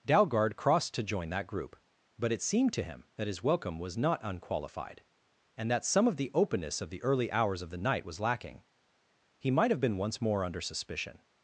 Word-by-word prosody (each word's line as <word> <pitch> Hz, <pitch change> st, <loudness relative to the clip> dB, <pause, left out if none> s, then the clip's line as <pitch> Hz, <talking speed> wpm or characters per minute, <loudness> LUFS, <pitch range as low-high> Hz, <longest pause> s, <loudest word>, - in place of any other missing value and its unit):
Dalgard 110 Hz, -, +5 dB
crossed -, -, +3 dB
to 120 Hz, -, -1 dB
join 95 Hz, -6 st, -3 dB
that 95 Hz, +3 st, -3 dB
group, -, -, -7 dB, 0.4 s
but 115 Hz, +1 st, 0 dB
it 115 Hz, -, -1 dB
seemed 235 Hz, +3 st, +3 dB
to -, -, -1 dB
him -, -, -10 dB
that 110 Hz, -, -3 dB
his 95 Hz, -4 st, -5 dB
welcome 90 Hz, -, +1 dB
was 90 Hz, +3 st, -7 dB
not 155 Hz, +4 st, +2 dB
unqualified, 95 Hz, -5 st, -6 dB, 0.5 s
and 110 Hz, +1 st, -3 dB
that 120 Hz, -1 st, +2 dB
some 200 Hz, +5 st, +5 dB
of 235 Hz, -, +2 dB
the 140 Hz, -3 st, -3 dB
openness 80 Hz, -, +1 dB
of 100 Hz, -, -6 dB
the 90 Hz, +1 st, -10 dB
early 125 Hz, -3 st, +2 dB
hours 105 Hz, -4 st, +1 dB
of 90 Hz, -, -9 dB
the 90 Hz, -, -9 dB
night -, -, 0 dB
was -, -, -10 dB
lacking. -, -, -2 dB, 0.7 s
He 130 Hz, -, -1 dB
might 230 Hz, -, +5 dB
have 230 Hz, -, +2 dB
been 120 Hz, -7 st, +1 dB
once 110 Hz, +7 st, -3 dB
more 105 Hz, -4 st, +1 dB
under 90 Hz, -2 st, -5 dB
suspicion. -, -, -5 dB
110 Hz, 210 wpm, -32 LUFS, 95-135 Hz, 0.7 s, Dalgard